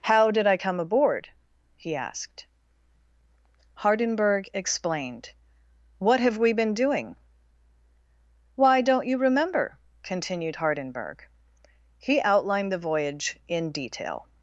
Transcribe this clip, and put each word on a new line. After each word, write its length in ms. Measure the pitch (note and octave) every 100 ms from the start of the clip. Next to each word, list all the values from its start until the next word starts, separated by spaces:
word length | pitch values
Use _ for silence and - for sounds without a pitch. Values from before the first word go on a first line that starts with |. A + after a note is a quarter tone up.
"How 260 | - A3 A3
did 160 | G#3+ G3+
I 100 |
come 240 | F#3+ G3 F3+
aboard?" 480 | E3 A#3 C#4 A#2+ - _ _ _ _
he 180 | _ E3
asked. 540 | D3 A#2+ - - - - _ _ _ _ _ _ _ _ _ _ _ _ -
Hardenberg 720 | G#3 G#3+ A#3 A3 G#3 G3+ F#3+
explained. 800 | G3 F#3 - E3+ D#3 C3 A#2+ - _ _ _ _ _ _ _
"What 220 | G3 B3+
have 160 | B3 A3
we 160 | A#3
been 200 | A3 A3
doing?" 440 | G#3+ C4 A3+ A2 F2 _ _ _ _ _ _ _ _ _ _ _ _ _
"Why, 260 | - C4 C4
don't 260 | B3+ C4 B3
you 100 | B3+
remember?" 600 | C4 C4 E4+ F4+ - - _ _
continued 520 | - F#3 - F3 D#3+
Hardenberg. 720 | D3+ D#3+ D3 C3 B2 E2+ D2+ - _ _ _ _ _ _ _
He 220 | - C#4+
outlined 500 | G#3 G3+ F#3 G3+ G3
the 80 | F#3
voyage 600 | E3+ D#3 D3 D3 - - -
in 240 | E3+ E3
detail. 560 | D3 B2+ - D#2+ C2 - _